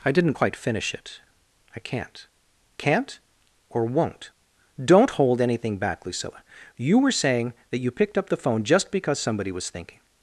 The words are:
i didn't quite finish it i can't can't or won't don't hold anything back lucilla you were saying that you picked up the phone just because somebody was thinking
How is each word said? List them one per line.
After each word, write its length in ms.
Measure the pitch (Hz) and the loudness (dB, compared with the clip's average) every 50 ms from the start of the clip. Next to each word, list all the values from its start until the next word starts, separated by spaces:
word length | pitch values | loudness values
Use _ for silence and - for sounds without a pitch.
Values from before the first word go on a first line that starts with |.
| - | -2
i 80 | 135 | 2
didn't 220 | 139 180 175 160 | 2 4 2 2
quite 240 | 127 - 135 101 - | 2 2 0 -2 -2
finish 400 | - - 131 117 95 - - - | -4 -4 -2 -2 -2 -4 -6 -8
it 240 | - _ - - - _ _ _ _ _ _ _ _ _ _ - | -10 _ -20 -20 -20 _ _ _ _ _ _ _ _ _ _ -18
i 40 | - | -16
can't 480 | _ - - 117 - - _ - - _ _ _ _ _ _ _ _ _ _ | _ -10 -8 -8 -10 -10 _ -20 -20 _ _ _ _ _ _ _ _ _ _
can't 420 | - - 233 151 220 269 - - - _ _ _ _ _ _ _ _ _ _ | -4 0 2 2 2 0 -4 -12 -20 _ _ _ _ _ _ _ _ _ _
or 160 | - 120 117 | -2 -2 -2
won't 460 | 117 127 156 160 98 - - - - _ _ _ _ _ _ _ _ _ - 131 | 0 0 0 -2 -2 -4 -12 -20 -20 _ _ _ _ _ _ _ _ _ -8 4
don't 280 | 123 175 196 233 170 | 6 8 8 8 6
hold 300 | - - 143 127 127 120 | 2 2 2 2 4 2
anything 360 | 123 123 120 113 - 113 104 | 2 0 0 -2 -2 -6 -4
back 280 | 92 104 98 82 - - | -4 -4 -4 -4 -6 -10
lucilla 380 | 92 87 - - 85 - - _ _ - - - - _ | -10 -10 -8 -10 -10 -12 -16 _ _ -20 -20 -20 -20 _
you 220 | - 120 143 196 254 | -6 0 2 4 4
were 120 | 277 269 | 4 2
saying 420 | - - - 139 123 120 117 123 117 _ _ _ | 0 0 0 2 2 0 0 -4 -6 _ _ _
that 80 | - 131 | -6 -4
you 120 | 127 123 | -4 -4
picked 260 | - - - - - | 0 0 -2 0 0
up 120 | 147 - - | -4 -2 -2
the 80 | 170 | -4
phone 260 | - - 139 113 110 107 | -2 0 0 0 0 2
just 280 | 107 156 196 - - | 2 2 2 2 -2
because 280 | - 190 - 160 139 - | -4 -4 -2 -2 -4 -2
somebody 320 | - 123 110 101 98 98 | -2 -4 -4 -2 -4 -6
was 180 | 90 90 - - | -6 -8 -10 -8
thinking 300 | - 87 85 - - _ _ _ _ _ | -10 -12 -14 -14 -20 _ _ _ _ _